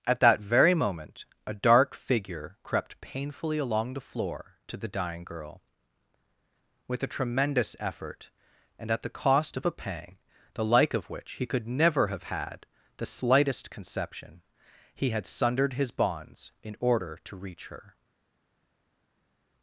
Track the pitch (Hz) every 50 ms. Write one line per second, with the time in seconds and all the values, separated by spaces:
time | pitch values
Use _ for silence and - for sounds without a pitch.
0 | _ - 127 - 127 120 107 87 104 98 117 123 147 175 185 165 127 101 87 82
1 | 78 - _ - - _ _ _ _ - 110 101 - 120 117 123 139 - - -
2 | - - 131 113 101 - 90 78 76 82 - _ _ - - 104 - _ - _
3 | - - - 135 139 147 143 - - 156 156 151 139 123 110 110 113 123 131 135
4 | - - - 120 101 90 76 69 - - _ _ _ - - 101 117 104 - 98
5 | 90 87 82 85 87 - 85 82 76 76 80 87 _ _ _ _ _ _ _ _
6 | _ _ _ _ _ _ _ _ _ _ _ _ _ _ _ _ _ - 127 123
7 | - 127 - - 131 120 120 127 139 147 143 131 113 - - - 104 98 - -
8 | - 76 - _ - - _ _ _ _ _ _ _ _ _ - 113 110 113 -
9 | - - - - - 139 131 143 156 - - 135 - - - - - 101 87 80
10 | 82 - - _ _ _ _ _ _ _ _ - 110 110 113 123 151 - - 107
11 | - - 85 80 - - - - 131 - - 127 107 113 123 135 156 170 151 147
12 | 113 95 101 87 - - 92 80 73 - - - - _ _ _ _ _ _ -
13 | 117 - - - - 120 127 139 147 139 131 - - - - - 92 - - 98
14 | 87 - - - - 82 82 85 _ _ _ _ _ - - - _ _ _ -
15 | 139 127 110 110 98 - - - 135 120 123 123 139 139 123 123 139 117 _ -
16 | 113 95 85 78 76 76 82 - - - _ _ _ 110 104 _ 123 123 120 107
17 | 92 80 78 - _ - - 92 95 95 87 - - - - - - 104 _ _
18 | _ _ _ _ _ _ _ _ _ _ _ _ _ _ _ _ _ _ _ _
19 | _ _ _ _ _ _ _ _ _ _ _ _